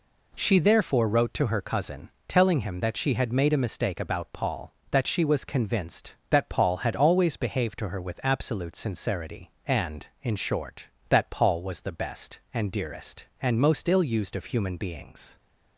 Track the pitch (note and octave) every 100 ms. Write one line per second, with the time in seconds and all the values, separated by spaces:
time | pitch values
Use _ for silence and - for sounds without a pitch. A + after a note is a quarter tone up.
0 | _ _ _ - - F#3+ E3 A3 - C3
1 | A2 A2+ A#2 - A#2+ G#2+ - A2 - C#2+
2 | - _ - F3+ F#3+ D#3+ F#2+ F2+ A2 -
3 | D3+ A2 A#2+ B2+ D3 C#3+ A#2+ - G#2+ F2
4 | F2+ F2+ E2+ - F2+ D2+ - _ _ C#3
5 | - - D3+ D3+ - C3 G#2+ A2+ - -
6 | - - _ D3 - - F#2+ F2+ A#2+ A2
7 | D3+ F3+ F3 - A#2+ C3+ A#2 - G2+ F#2+
8 | F2+ - C3+ C3+ - G#2+ E2+ - A2 F2+
9 | - F#2 D#2 - - _ - B2 E2+ D2+
10 | - _ B2 G#2 - F#2 C#2 - - _
11 | _ B2+ - - A2 E2+ F#2+ F2+ G2 E2
12 | D2+ - - - _ A#2+ G#2 G2+ E2+ -
13 | - - - _ C3 A#2 D3 D#3 - F#3
14 | D3+ A2+ G2+ F#2+ - A#2+ G2 F2 F#2 D#2
15 | - - - - _ _ _